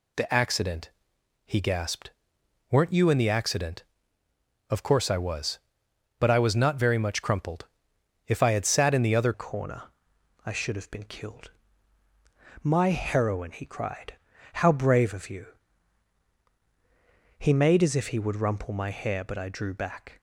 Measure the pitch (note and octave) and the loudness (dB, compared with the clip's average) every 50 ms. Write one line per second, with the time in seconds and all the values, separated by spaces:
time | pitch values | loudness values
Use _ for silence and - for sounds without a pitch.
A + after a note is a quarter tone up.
0 | _ _ _ - A#2 - B2 B2 A#2+ - - - G2 F#2 E2+ E2 - - _ _ | _ _ _ -4 -2 0 2 2 2 0 -2 -4 -2 -4 -4 -6 -10 -16 _ _
1 | _ _ _ _ _ _ _ _ _ _ - G#2+ F#2 G2 F#2 F2 E2+ - - _ | _ _ _ _ _ _ _ _ _ _ -4 -2 0 0 -2 -2 -4 -6 -8 _
2 | - - _ _ _ _ _ _ _ _ _ _ _ _ A#2+ C3+ E3+ E3+ F#3 F3 | -12 -20 _ _ _ _ _ _ _ _ _ _ _ _ 2 2 2 4 2 2
3 | F3+ E3+ D3+ C3 A#2 G#2 G#2+ A#2 A2+ - - G2 F2 E2 - - _ _ _ _ | 4 4 4 4 2 2 2 0 -2 -2 -4 -4 -6 -6 -8 -12 _ _ _ _
4 | _ _ _ _ _ _ _ _ _ _ _ _ _ _ A2 - - - C#3+ B2+ | _ _ _ _ _ _ _ _ _ _ _ _ _ _ -6 -4 2 2 2 2
5 | - - G2 F2+ F2+ F2+ E2 D2+ C#2+ - - - _ _ _ _ _ _ _ _ | 2 0 -2 -2 -2 -4 -6 -6 -6 -8 -10 -10 _ _ _ _ _ _ _ _
6 | _ _ _ _ B2 A#2 A#2 A#2+ A#2+ A#2 G2 A#2 B2+ D3 D3 C3 B2 A#2+ A#2 A2+ | _ _ _ _ 2 4 4 4 4 2 2 2 2 2 2 2 2 2 2 2
7 | A2 G#2 - - - - G#2+ F#2 - F2+ E2 - - _ _ _ _ _ _ _ | 0 -2 -4 -4 -2 0 0 0 -2 -8 -10 -12 -14 _ _ _ _ _ _ _
8 | _ _ _ _ _ - A#2 - - A#2 A2 G#2 F#2+ - - - C#3+ C#3+ C#3 C3 | _ _ _ _ _ -2 2 4 4 4 4 2 0 2 2 4 4 4 4 2
9 | A#2+ A2 A2 A#2 A#2 B2 A2 - - - - G#2 G2 G2 - - - - _ _ | 2 4 2 2 2 0 -2 -2 -10 -10 -8 -8 -8 -10 -12 -14 -16 -20 _ _
10 | _ _ _ _ _ _ _ _ _ A2 A2 - - - G#2 G2+ - _ - G#2 | _ _ _ _ _ _ _ _ _ -8 -8 -6 -6 -6 -6 -6 -8 _ -14 -14
11 | G#2 _ - - - G#2+ - - - - _ _ _ _ _ _ _ _ _ _ | -12 _ -14 -12 -12 -14 -14 -16 -20 -20 _ _ _ _ _ _ _ _ _ _
12 | _ _ _ _ _ _ _ _ - - - - - D3 D3+ E3+ F3+ F#3+ F3 - | _ _ _ _ _ _ _ _ -20 -20 -20 -6 -2 0 2 2 2 2 0 -2
13 | - - - C3+ A#2 A2 G2 F2+ F2 E2 - - C#3+ - - - A2 G#2 - - | -4 0 0 2 2 2 -2 -4 -6 -10 -12 -14 -16 -14 -8 -8 -6 -6 -8 -10
14 | - - - _ _ _ _ - - - - - - E3+ D#3 C3 C3 C3+ B2+ B2 | -16 -20 -20 _ _ _ _ -20 -20 -14 -6 2 4 4 4 4 4 6 6 6
15 | A#2+ G#2+ - F#2+ - - G2 F2+ F2+ - _ _ _ _ _ _ _ _ _ _ | 4 2 -2 -10 -12 -12 -14 -14 -14 -18 _ _ _ _ _ _ _ _ _ _
16 | _ _ _ _ _ _ _ _ _ _ _ _ _ _ _ _ _ _ _ _ | _ _ _ _ _ _ _ _ _ _ _ _ _ _ _ _ _ _ _ _
17 | _ _ _ _ _ _ _ _ - D3+ C#3+ C#3 C#3+ D#3 F3 F3+ F3+ D3+ C3 C#3 | _ _ _ _ _ _ _ _ 2 2 4 4 6 4 6 6 4 2 2 -2
18 | - - - A2+ G#2 G#2+ G#2 G#2 A2 G#2+ G#2 G2+ - - G#2 G2 G2 G2+ G2 - | -4 -2 -4 -2 -2 -2 -2 0 0 -2 -2 -2 -6 -6 -4 -4 -4 -4 -6 -6
19 | - A2+ G2 F#2 F#2+ - G#2 G2 F#2 F#2+ F#2 - A2 G2 F#2 - G2+ F#2 - - | -4 -4 -4 -4 -4 -6 -8 -8 -8 -8 -8 -6 -6 -6 -4 -6 -8 -8 -8 -14
20 | _ - - _ | _ -20 -20 _